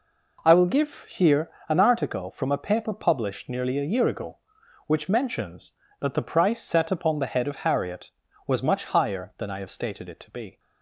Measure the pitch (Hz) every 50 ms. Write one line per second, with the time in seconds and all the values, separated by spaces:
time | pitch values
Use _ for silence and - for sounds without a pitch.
0 | _ _ _ _ _ _ _ - _ 165 170 180 180 180 190 277 311 294 - -
1 | - - - - 185 156 143 143 165 - _ _ - - 156 160 196 240 240 -
2 | - 123 - 101 90 92 - - 139 135 143 135 - - 208 226 220 226 208 -
3 | - 185 156 127 110 101 - - - - 127 123 127 127 131 143 143 151 202 254
4 | 226 143 104 - - 82 - _ _ _ _ _ _ _ _ _ _ - 156 156
5 | - - 190 233 285 233 - - 101 87 87 - - - _ _ _ _ _ _
6 | 135 139 - 156 120 - - 165 175 202 233 - - - - 165 160 - 190 170
7 | - 160 156 147 139 127 - 127 123 143 139 - - 160 147 120 95 90 87 -
8 | - - _ _ _ _ _ _ _ - 135 117 113 147 190 190 - - - 170
9 | 143 117 98 92 92 101 _ - 113 101 98 98 98 - - - 127 113 101 -
10 | 92 90 82 _ - - - 123 113 95 _ _ _ _ _ _